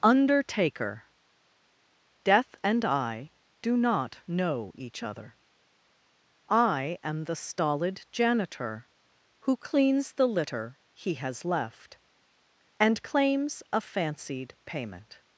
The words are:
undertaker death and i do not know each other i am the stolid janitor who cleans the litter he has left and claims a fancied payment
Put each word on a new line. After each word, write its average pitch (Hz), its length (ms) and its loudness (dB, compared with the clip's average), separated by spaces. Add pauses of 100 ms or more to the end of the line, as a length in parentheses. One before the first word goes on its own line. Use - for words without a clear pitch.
undertaker 226 1000 2 (1200)
death 208 400 4
and 226 200 2
i 131 460 -2 (320)
do 240 160 0
not 220 520 0
know 165 460 -2
each - 280 -10
other 107 320 -10 (1120)
i 175 540 2
am 156 220 -4
the 165 100 -4
stolid 160 800 -2
janitor 180 760 0 (540)
who 262 160 0
cleans 269 560 0
the 262 140 2
litter 139 520 -4 (140)
he 175 220 -4
has 131 280 -8
left 156 540 -4 (840)
and 220 240 2
claims 277 580 0 (120)
a 220 80 0
fancied 147 760 -6 (100)
payment 110 540 -10 (180)